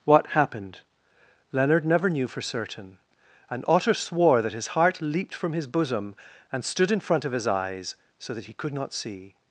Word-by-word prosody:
What 150 0 +7
happened? 105 -11 0 0.8
Leonard 150 +5 +3
never 170 +5 +4
knew 135 -7 -1
for - - -9
certain, 105 -5 -7 0.5
and - - -5
Otter 180 +7 +5
swore 170 - +4
that 110 -1 -4
his 115 0 -5
heart 175 +3 +3
leaped 160 +4 -3
from 175 -4 -4
his 165 -3 -3
bosom 120 -9 -2 0.4
and 130 -3 -4
stood 185 +3 +2
in 220 - +3
front 165 -6 0
of - - -3
his 125 -3 -2
eyes 95 -3 -2 0.2
so - - -9
that - - -9
he - - -16
could 155 -2 -6
not 135 -1 -6
see. 95 -3 -8
140 Hz, 190 wpm, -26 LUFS, 110-165 Hz, 0.8 s, What